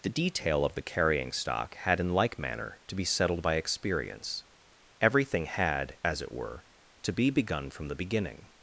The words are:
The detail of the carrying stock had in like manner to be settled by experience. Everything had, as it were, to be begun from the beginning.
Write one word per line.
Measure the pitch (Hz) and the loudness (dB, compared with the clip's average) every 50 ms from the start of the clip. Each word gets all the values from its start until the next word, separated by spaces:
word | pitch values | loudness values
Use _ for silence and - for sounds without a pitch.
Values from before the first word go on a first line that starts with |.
| - | -2
The | - | -2
detail | 117 156 170 180 - - - 85 76 73 71 | 0 0 -2 0 -2 0 0 2 2 4 2
of | 71 - | 2 0
the | - | -2
carrying | - - - 92 82 80 78 71 64 64 | -8 -4 0 2 4 4 4 2 0 -4
stock | - - - 67 60 57 58 - - | -6 -4 -4 -2 -2 -4 -4 -6 -8
had | - - 95 87 90 | -4 2 2 2 4
in | 90 90 | 4 2
like | 87 95 110 120 - - | 4 4 2 2 0 -4
manner | 71 64 58 57 - - - - - | -6 -6 -4 -6 -8 -10 -10 -14 -12
to | - 95 | -8 -4
be | 95 92 | -4 -2
settled | - - - 95 87 87 85 | -2 2 2 2 2 2 2
by | 82 85 80 | 2 2 2
experience. | 80 - - - - - 101 90 78 60 50 50 - - - - - - - - - - - - - - - - - | 2 0 -2 -4 -2 -2 -2 0 0 -2 -4 -10 -10 -10 -8 -10 -10 -12 -16 -20 -20 -20 -20 -20 -20 -20 -20 0 4
Everything | 110 113 123 139 139 - - 87 - | 4 6 6 4 2 4 0 -2 -2
had, | - - - 92 82 73 69 69 65 - - - | -2 0 2 2 2 2 0 -2 -4 -6 -2 -2
as | 85 78 71 | -2 -2 -2
it | - - | -6 -6
were, | 58 62 58 53 - - - - - - - - - - - | -6 -6 -6 -6 -8 -12 -14 -20 -20 -20 -20 -20 -20 -6 -4
to | - | -2
be | 90 113 120 139 | 2 4 2 4
begun | 135 143 113 - 82 73 69 67 | 4 2 0 2 -2 -2 -2 -6
from | - - 78 | -8 -8 -6
the | 73 73 | -6 -4
beginning. | - 92 92 113 110 98 69 55 - - - - - | -6 -4 0 0 0 0 -2 -6 -12 -20 -20 -20 -20